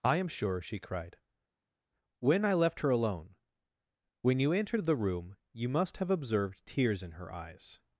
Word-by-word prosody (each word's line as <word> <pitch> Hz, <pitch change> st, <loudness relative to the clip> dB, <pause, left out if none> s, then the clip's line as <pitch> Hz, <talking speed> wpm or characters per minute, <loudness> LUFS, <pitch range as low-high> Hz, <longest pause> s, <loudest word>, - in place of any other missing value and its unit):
I -, -, +5 dB
am 185 Hz, 0 st, -1 dB
sure, 95 Hz, -, -2 dB
she 100 Hz, +3 st, -7 dB
cried, 90 Hz, -2 st, -8 dB, 1.0 s
when 160 Hz, +11 st, +4 dB
I 200 Hz, -, +4 dB
left 165 Hz, -2 st, +3 dB
her 145 Hz, -, +2 dB
alone! 100 Hz, -7 st, 0 dB, 0.9 s
When 130 Hz, +1 st, +4 dB
you 140 Hz, +4 st, +3 dB
entered 210 Hz, +1 st, 0 dB
the 160 Hz, -2 st, +4 dB
room 95 Hz, -3 st, -3 dB, 0.2 s
you 120 Hz, +1 st, -3 dB
must 155 Hz, +8 st, 0 dB
have 190 Hz, 0 st, -1 dB
observed 110 Hz, -, -1 dB
tears 110 Hz, -8 st, +1 dB
in 85 Hz, -2 st, -10 dB
her 85 Hz, 0 st, -13 dB
eyes?" 85 Hz, -1 st, -12 dB
115 Hz, 175 wpm, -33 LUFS, -, 1.0 s, I